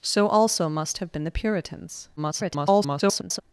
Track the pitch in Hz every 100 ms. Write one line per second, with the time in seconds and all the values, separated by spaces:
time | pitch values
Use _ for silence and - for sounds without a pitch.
0 | - 208 208 214 220 - 165 156 156 -
1 | 175 151 156 - 220 202 - 85 165 -
2 | - - 151 - 196 147 147 202 202 143
3 | 196 - 180 - _